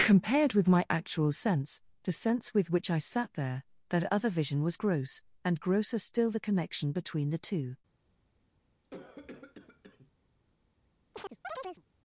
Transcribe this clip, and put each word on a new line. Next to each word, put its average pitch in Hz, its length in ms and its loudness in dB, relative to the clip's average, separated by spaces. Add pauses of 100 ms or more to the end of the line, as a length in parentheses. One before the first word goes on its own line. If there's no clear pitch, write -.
Compared 226 520 4
with 190 120 4
my 180 220 6
actual 160 420 0
sense, 147 480 0 (240)
the 190 80 -2
sense 233 420 0
with 196 160 2
which 170 200 0
I 170 80 2
sat 233 380 -2
there, 131 280 -4 (260)
that 175 220 2
other 208 180 2
vision 147 320 0
was 165 140 0
gross, 156 480 -2 (220)
and 175 180 0
grosser 208 400 0
still 233 300 0
the 196 160 -4
connection 175 460 0
between 147 400 -2
the 165 80 -2
two. 131 380 -4 (4000)